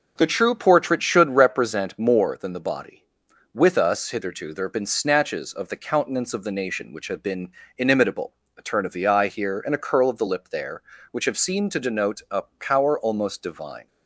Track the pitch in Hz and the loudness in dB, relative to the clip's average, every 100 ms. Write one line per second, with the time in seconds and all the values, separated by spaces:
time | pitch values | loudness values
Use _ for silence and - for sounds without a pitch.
0 | _ - 160 - 233 247 196 175 - 165 | _ 0 0 4 2 4 6 6 6 -2
1 | - 180 160 131 127 - 117 107 95 - | 2 4 6 6 6 4 0 -2 -4 0
2 | 113 120 90 65 95 87 82 71 67 _ | 4 4 4 -2 -8 -6 -6 -6 -10 _
3 | _ _ _ _ _ 110 175 127 85 104 | _ _ _ _ _ 2 2 4 0 0
4 | - - 92 - 78 80 95 110 101 - | -6 -8 -8 -10 -10 -8 -6 -6 -4 -4
5 | 147 147 147 80 67 - 98 104 - 151 | 2 2 2 -6 -8 -10 -8 -10 -2 -2
6 | 139 131 120 113 104 98 92 - 55 78 | -2 -6 -4 -6 -4 -6 -6 -8 -10 -14
7 | - 92 101 92 90 - - - 127 135 | -8 -6 -6 -6 -8 -14 -20 -4 2 4
8 | 107 95 - _ _ - - 107 92 90 | 4 0 -10 _ _ -20 -4 -4 -4 -2
9 | 98 101 101 107 101 98 - 147 - 139 | 2 2 2 -2 -6 -4 -4 -6 0 2
10 | 127 113 104 92 _ - 139 80 _ - | 2 0 -4 -4 _ -8 -8 -12 _ -20
11 | - 123 131 107 - 190 202 160 127 110 | -10 -4 -4 -2 -4 -2 -2 -2 -2 0
12 | 101 107 _ 98 - _ - 135 143 147 | -2 -4 _ -6 -6 _ 0 2 2 0
13 | 113 107 101 - 90 80 76 60 - _ | -2 -2 -4 -4 -10 -10 -14 -14 -20 _